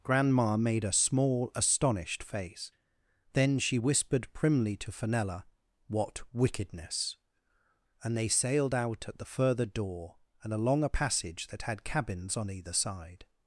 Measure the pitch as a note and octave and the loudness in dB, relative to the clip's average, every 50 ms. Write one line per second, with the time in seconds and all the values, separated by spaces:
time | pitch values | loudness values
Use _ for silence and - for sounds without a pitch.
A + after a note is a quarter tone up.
0 | _ - C3 C3+ C#3 C#3 C3 B2+ A#2+ G#2+ G#2+ A2 A2+ A#2 A2+ A2+ G#2+ G2 - - | _ 2 2 4 4 4 6 4 4 4 4 2 2 2 2 2 0 2 2 2
1 | - - C3+ B2+ C3+ C3+ B2+ B2 B2+ - - - - - - - D3+ C3+ A2 F#2 | 2 4 4 2 2 2 2 0 -2 -4 -2 0 2 2 2 4 4 2 2 0
2 | E2+ - - - - - - G#2 F#2 F2 G#2 - - - _ _ _ _ _ _ | -2 -6 -8 -8 -8 -8 -8 -8 -8 -8 -10 -14 -14 -14 _ _ _ _ _ _
3 | _ _ _ _ _ _ - C3+ C3+ C#3 C#3 B2+ - - C3 A#2+ A2+ C3+ C#3+ - | _ _ _ _ _ _ 2 2 4 4 4 2 0 0 0 2 2 2 2 2
4 | - - C#3+ B2+ A2 - _ - - D#3 D#3 C3 A2+ G#2+ G2+ - - - - - | 2 0 -2 -2 -2 -4 _ 2 4 4 4 4 4 2 -2 -4 -8 -12 -8 -6
5 | - A2 A#2 A#2 G#2 F#2+ F2+ F2 - - _ _ _ _ _ _ _ - G#2+ G#2+ | -2 0 0 0 0 -2 -4 -8 -10 -14 _ _ _ _ _ _ _ -4 -2 -2
6 | G2+ - - - - - - A#2 B2+ A#2+ - - - - - E2+ E2 - - - | -2 -2 -6 -12 -14 -8 0 2 2 2 2 -2 -6 -6 -8 -12 -10 -8 -6 -6
7 | - - - _ _ _ _ _ _ _ _ _ _ _ _ _ _ _ _ _ | -6 -6 -8 _ _ _ _ _ _ _ _ _ _ _ _ _ _ _ _ _
8 | - A2+ A#2 A2+ A2+ G#2+ - - - B2 C#3 D3 C#3 C3 C3 B2 A#2+ A#2 A2 - | -4 -4 -2 0 0 0 0 0 2 2 2 2 2 2 0 0 0 -2 -4 -6
9 | - - - - A#2+ - - - C3 C3 B2 A#2 B2 G#2+ - A2+ G#2 F#2+ F2+ E2+ | -8 -12 -10 -12 -12 -8 0 2 4 4 4 2 0 -2 -2 -4 -4 -4 -6 -8
10 | E2 E2+ - _ _ _ _ _ - A2 A2 A2 A2 B2 C#3 D3+ D3+ C3+ - - | -10 -12 -16 _ _ _ _ _ -6 -4 -2 0 2 2 2 2 2 0 2 0
11 | D3 B2+ - - - E2+ E2 - - - - - - - A2+ G2 _ - - D#3 | 0 0 -2 -4 -4 -6 -10 -10 -12 -10 -10 -8 -6 -6 -6 -6 _ -4 -2 -2
12 | A#2 A2 G2 F2+ F2+ G2 - A#2 G#2+ G2 G2 F#2+ F2 F#2 F2 - - G#2+ G2 F#2 | -2 -2 -6 -6 -6 -6 -4 -4 -4 -4 -6 -8 -10 -4 -2 -2 -2 -2 -6 -8
13 | E2 F2 F2 - - _ _ _ _ | -12 -14 -18 -20 -20 _ _ _ _